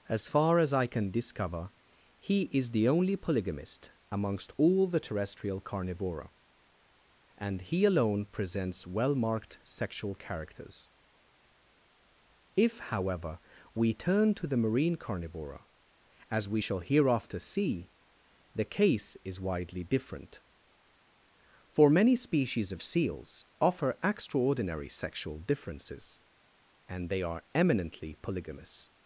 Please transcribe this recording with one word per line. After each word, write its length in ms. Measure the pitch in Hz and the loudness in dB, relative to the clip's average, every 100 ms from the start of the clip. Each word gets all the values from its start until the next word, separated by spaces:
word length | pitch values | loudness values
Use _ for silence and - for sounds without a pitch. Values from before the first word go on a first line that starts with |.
| - | -2
As 180 | 110 - | -4 2
far 320 | 151 160 170 | 2 4 4
as 140 | 151 | 4
I 140 | 139 123 | 2 0
can 240 | 120 98 | 0 0
discover, 580 | 107 - - 92 85 92 _ _ _ _ _ | -2 -4 -4 -4 -4 -8 _ _ _ _ _
he 260 | - 202 170 | 0 0 2
is 180 | 135 123 | 0 0
the 180 | 113 113 | 2 4
only 280 | 160 185 196 | 4 2 0
polygamist 760 | - 135 92 76 - - - _ _ | 0 0 0 -6 -8 -12 -16 _ _
amongst 420 | 101 101 98 - - | -2 -2 -4 -6 2
all 300 | 156 190 190 | 4 4 2
the 120 | 170 | 0
terrestrial 640 | - 101 101 - 101 95 | -2 -2 -2 -4 -6 -6
Carnivora, 720 | - 98 92 90 95 78 73 _ _ _ _ _ _ _ _ _ _ - | -6 -4 -4 -2 -4 -4 -10 _ _ _ _ _ _ _ _ _ _ -8
and 240 | 101 95 | -4 -4
he 240 | 92 175 | -2 2
alone 400 | 202 175 113 104 | 4 4 4 2
presents 640 | 104 - 95 98 92 90 90 | -2 -4 -4 -2 -4 -6 -6
well 280 | 95 131 | -2 0
marked 440 | 139 113 110 - - | 0 0 -2 -6 -18
sexual 520 | - - 107 - 104 | -10 -6 -6 -4 -8
characters. 760 | 95 - 87 78 - - - - _ _ _ _ _ _ _ _ _ _ _ _ _ _ _ _ - | -8 -8 -8 -8 -14 -14 -14 -16 _ _ _ _ _ _ _ _ _ _ _ _ _ _ _ _ 2
If, 220 | 226 - | 2 2
however, 600 | - 110 95 90 82 78 _ - - | -6 -2 -2 -2 -6 -10 _ -20 -10
we 180 | 113 113 | 2 2
turn 420 | 113 - 202 214 | 2 0 4 4
to 120 | 202 147 | 2 0
the 100 | 127 | 0
marine 380 | 113 117 165 | 2 2 2
Carnivora, 680 | 170 - 95 82 82 73 69 _ _ _ _ _ _ - | -2 -4 -4 -4 -8 -10 -10 _ _ _ _ _ _ -4
as 180 | 110 101 | -4 0
we 120 | 110 | -2
shall 200 | - 95 | 0 -4
hereafter 600 | 82 143 135 117 - 92 | 2 4 6 2 -2 -6
see, 520 | - - 196 92 87 _ _ _ _ _ _ | -4 0 0 -2 -6 _ _ _ _ _ _
the 100 | - | -4
case 500 | 104 - 202 110 - - | -4 2 2 4 -2 -6
is 160 | 95 92 | -8 -6
widely 420 | 92 90 90 90 | -2 -2 -4 -6
different; 580 | 87 131 - 73 - - _ _ _ _ _ _ _ _ _ _ _ - _ | -2 -2 -2 -14 -14 -20 _ _ _ _ _ _ _ _ _ _ _ -20 _
for 200 | - 147 | 8 8
many 260 | 160 226 | 10 6
species 560 | 247 - 151 127 120 101 | 4 2 0 0 -2 -4
of 120 | 90 | -4
seals 640 | - 170 131 71 - - - _ | 0 0 0 -4 -10 -12 -12 _
offer 380 | 165 175 135 - | 0 2 -4 0
extraordinary 880 | 196 208 - 139 127 123 92 78 71 | -2 -2 -2 0 2 0 -2 -4 -6
sexual 500 | - 82 - - 78 | -6 -6 -6 -8 -8
differences, 800 | 85 143 - 73 - 69 - - _ _ _ _ _ _ - | -4 -4 -4 -10 -10 -10 -12 -14 _ _ _ _ _ _ -12
and 220 | 92 87 | -8 -4
they 140 | 95 | -2
are 200 | 85 82 _ | -2 -6 _
eminently 640 | - 180 113 85 - 78 | 2 4 4 0 -8 -12
polygamous. 760 | 76 - 92 82 69 82 - - _ | -8 -6 -6 -8 -12 -10 -10 -12 _